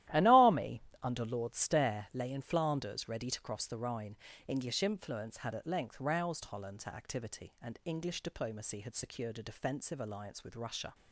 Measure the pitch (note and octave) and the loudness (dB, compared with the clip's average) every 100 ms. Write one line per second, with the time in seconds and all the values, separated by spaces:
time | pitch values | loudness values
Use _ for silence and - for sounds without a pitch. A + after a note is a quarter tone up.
0 | - D3+ G3+ C4 A#3+ D3 - A2+ - - | 2 6 10 12 12 8 0 -6 -12 -4
1 | B2 B2 A2+ A#2+ A#2 - - D#3 B2+ G#2 | -2 -2 -2 -2 -2 -4 2 4 4 0
2 | G#2 B2+ B2 C3+ - E3 D#3 C#3+ G#2 A2+ | -4 -4 -2 -4 0 2 2 2 -2 -6
3 | - A2+ B2 - - G#2+ - A2+ B2 A#2 | -4 -4 -4 -6 -6 -6 -4 -4 -2 -4
4 | G#2 G#2 - - - C3+ B2 - G3 G#3 | -6 -12 -18 -16 -4 -2 0 0 0 0
5 | - A#2 A2 - A#2+ G#2+ - F3+ A#2+ - | -4 -6 -6 -6 -6 -4 -2 -2 -4 -4
6 | C3 E3 F3 D#3 - G#2 G2 G2 - - | 0 0 0 -4 -8 -8 -8 -10 -10 -10
7 | - C3+ A2+ - - - A#2+ - - D#3+ | -6 -6 -6 -10 -14 -12 -12 -8 -6 -4
8 | F3 E3+ E3+ - A#2+ G#2+ - G#2 A2 - | -4 -4 -8 -4 -4 -4 -8 -8 -8 -8
9 | - - A#2 A2+ A2+ - C3+ C#3+ - D3 | -8 -6 -6 -6 -10 -4 -4 -4 -6 -6
10 | G#2+ G2+ G#2 - - A#2 A#2 - - - | -4 -6 -8 -12 -14 -8 -8 -6 -10 -12
11 | - | -20